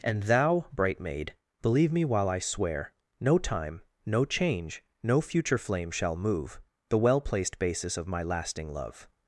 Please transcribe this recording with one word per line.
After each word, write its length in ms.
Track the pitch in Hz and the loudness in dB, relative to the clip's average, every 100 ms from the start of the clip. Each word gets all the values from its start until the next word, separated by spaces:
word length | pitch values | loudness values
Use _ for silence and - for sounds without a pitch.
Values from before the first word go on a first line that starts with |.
And 200 | - 107 | -2 -2
thou, 420 | 104 120 151 175 - | 2 4 4 2 -2
bright 260 | 127 95 - | 0 0 0
maid, 360 | 87 73 76 - _ _ | -6 -6 -8 -10 _ _
believe 300 | 117 127 160 | 2 4 4
me 140 | 165 | 2
while 240 | 156 107 98 | 2 2 2
I 100 | 92 | 0
swear, 540 | - - 90 73 71 _ _ _ | -4 -2 -2 -2 -6 _ _ _
No 180 | 120 175 | 2 4
time, 460 | - 92 78 82 _ _ | 2 -4 -4 -10 _ _
no 200 | - 107 | -2 0
change, 580 | 139 - 180 92 80 - _ _ | 2 0 0 0 -6 -12 _ _
no 180 | 110 135 | 0 0
future 380 | - 170 - 123 | 2 -2 2 0
flame 320 | - 92 85 | 0 -4 -4
shall 240 | - 90 | -2 -2
move 460 | 82 104 90 71 - - _ _ | 0 0 0 -4 -12 -20 _ _
The 100 | 110 | 2
well 220 | 120 139 | 4 4
placed 380 | - 104 92 - | 0 -2 -2 -2
basis 380 | 90 87 90 87 | -2 -2 -6 -6
of 100 | 85 | -4
my 160 | 87 | -4
lasting 500 | 85 87 80 - 78 | -2 -4 -4 -8 -8
love." 360 | 73 58 - - _ | -8 -8 -12 -20 _